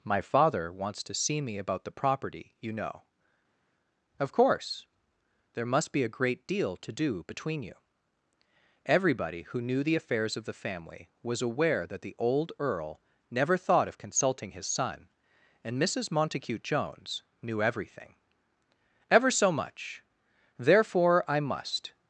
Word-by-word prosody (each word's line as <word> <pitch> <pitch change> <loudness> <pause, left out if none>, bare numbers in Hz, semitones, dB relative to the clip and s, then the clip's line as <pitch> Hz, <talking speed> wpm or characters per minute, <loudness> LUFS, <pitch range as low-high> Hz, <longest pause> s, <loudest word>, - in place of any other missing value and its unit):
"My - - +1
father 85 +1 +3
wants 100 +1 -6
to - - -12
see 150 +9 +1
me 115 -8 -6
about 95 -2 -4
the - - -10
property, 135 0 -3
you 110 -2 -7
know." 105 -2 -7 1.2
"Of - - -2
course. - - +3 0.7
There 115 - -3
must 135 +7 +1
be 145 -4 +1
a 110 -1 -5
great 125 -2 -1
deal 180 - -1
to 120 - -12
do 155 +7 -2
between 155 -3 -6
you." - - -14 1.1
Everybody 85 -1 +2
who 125 - -6
knew 130 +3 -1
the 160 +2 +3
affairs 110 -8 -1
of 115 - -8
the - - -7
family 85 -1 -10
was 120 0 -3
aware 125 - +1
that - - -11
the - - -11
old 140 +7 0
Earl 80 - -4 0.3
never 145 +10 +3
thought 185 - +4
of - - -14
consulting 110 -1 0
his - - -9
son; - - -2 0.6
and 115 +2 -5
Missus 195 - +1
Montacute 150 - -2
Jones - - -3 0.2
knew 110 -2 -4
everything. 115 +1 -3 1.0
"Ever 240 +6 +8
so 205 -6 +5
much; 145 - -6 0.6
therefore 175 - +6
I 145 0 +2
must 140 - -3
130 Hz, 150 wpm, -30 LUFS, 110-155 Hz, 1.2 s, Ever